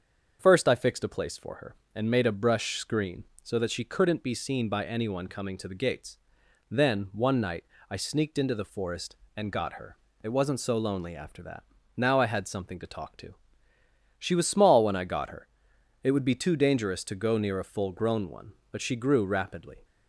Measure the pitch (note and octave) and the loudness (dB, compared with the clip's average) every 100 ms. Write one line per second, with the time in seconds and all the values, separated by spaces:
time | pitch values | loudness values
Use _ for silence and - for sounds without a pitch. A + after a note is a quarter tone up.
0 | _ _ _ _ F#3 F3+ - A#2+ B2 - | _ _ _ _ 6 6 6 4 2 -2
1 | G#2 - E2 - - - - - _ A2 | -6 -4 -6 -8 -12 -14 -16 -20 _ -6
2 | A2 B2 A#2+ G2+ A#2 A2 - - - A2+ | 2 4 2 2 2 2 -2 -8 -4 -2
3 | F#2+ - - - - A#2 A2+ - A#2 - | -2 -6 -16 -20 -4 -2 0 -4 -6 0
4 | F3+ D#3+ C3 A2+ - C3+ A2 G2+ E2 A#2 | 2 2 -2 -6 -4 -2 -2 -2 -2 -4
5 | A2+ F2+ F#2 - G2 F#2 F#2 F#2+ B2+ - | -2 -4 -8 -8 -8 -8 -10 -4 -4 -4
6 | - - _ _ _ _ _ A2 D3 G2+ | -12 -20 _ _ _ _ _ 2 2 2
7 | G2 G#2 B2+ C3 G2 E2+ _ - - G2 | -4 -2 0 2 0 -6 _ -20 -12 -8
8 | - D3 D3+ - C3+ G#2+ G2 - F2+ F2 | -4 -2 -2 -2 -2 -4 -6 -6 -6 -6
9 | - _ - - G#2 G2 E2+ - - - | -10 _ -16 -10 -6 -4 -6 -8 -18 -20
10 | _ _ A2 B2+ C#3 C3 - A#2 A2 G2 | _ _ -4 0 0 -2 0 0 0 -4
11 | E2+ D#2+ D2+ - F2 - _ _ _ - | -6 -10 -14 -14 -16 -16 _ _ _ -2
12 | B2+ C3+ A#2 A2 F#2+ G2+ F#2 F2+ - - | 2 4 2 0 -4 -10 -10 -12 -12 -12
13 | - - E2+ - _ _ _ _ _ _ | -12 -14 -20 -20 _ _ _ _ _ _
14 | _ _ - F3 E3+ G3+ G3+ B2+ G#2+ F#2+ | _ _ 0 2 2 6 8 10 6 2
15 | F2+ E2+ C2+ - - _ _ _ _ _ | -2 -4 -4 -10 -20 _ _ _ _ _
16 | C3 C#3 C3 B2 F#3 D#3 C#3 C3+ G#2 F2+ | 2 2 2 0 0 4 4 4 0 -4
17 | - G2 A2 A2+ G#2 F#2+ F2+ - G2 F2+ | -6 -4 0 2 0 -2 -4 -2 -4 0
18 | A2 A2+ F2+ A1 G#2+ - _ A2+ - A#2+ | 0 0 -4 -10 -16 -20 _ -8 -6 -2
19 | B2+ C3+ F#2+ G2 F#2 F2 D2 C2+ _ _ | 4 4 4 0 -2 -10 -16 -20 _ _